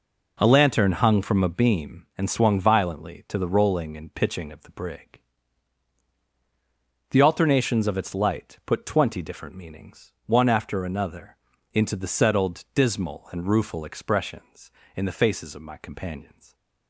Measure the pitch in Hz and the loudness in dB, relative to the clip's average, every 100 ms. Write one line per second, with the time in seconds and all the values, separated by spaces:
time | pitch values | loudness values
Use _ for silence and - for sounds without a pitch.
0 | _ _ _ - 117 135 147 - 98 90 | _ _ _ 2 6 6 6 4 2 4
1 | 113 107 - 101 90 90 120 95 73 85 | 4 2 2 0 0 2 2 2 -4 -14
2 | _ - 95 - 110 98 101 110 90 73 | _ -6 -6 2 2 4 4 2 0 -6
3 | 82 80 - 101 90 98 104 90 80 78 | -12 -16 -8 -4 0 2 2 0 -6 -10
4 | 80 - 110 - 76 78 - - 87 71 | -14 -4 -4 -4 -10 -14 -18 -10 -10 -10
5 | - _ _ _ _ _ _ _ _ _ | -18 _ _ _ _ _ _ _ _ _
6 | _ _ _ _ _ _ _ _ _ _ | _ _ _ _ _ _ _ _ _ _
7 | _ 131 143 160 160 139 - 117 104 95 | _ 4 4 4 2 2 2 0 0 -2
8 | - 98 101 82 _ - - 117 - 156 | -4 -2 -2 -2 _ -20 -4 -4 0 0
9 | 127 95 82 - 76 92 82 78 87 - | 2 -2 -10 -12 -14 -14 -16 -18 -20 -20
10 | - _ - 117 123 110 - 98 92 95 | -20 _ 2 4 4 2 0 -6 -4 -4
11 | 95 87 80 _ _ _ _ 107 107 98 | -4 -6 -18 _ _ _ _ -2 0 -4
12 | 92 - 113 101 95 85 - - 127 101 | -6 2 2 4 0 -4 -6 0 0 0
13 | 82 73 - 87 90 107 104 82 78 - | -6 -8 -10 -6 0 0 0 -8 -10 -12
14 | - 104 - - _ _ - _ _ - | -2 -2 -2 -14 _ _ -20 _ _ -6
15 | 95 - 113 - 80 - 78 76 - 73 | -6 0 0 0 -12 -14 -16 -16 -14 -10
16 | 90 76 73 _ - _ _ _ | -10 -10 -14 _ -20 _ _ _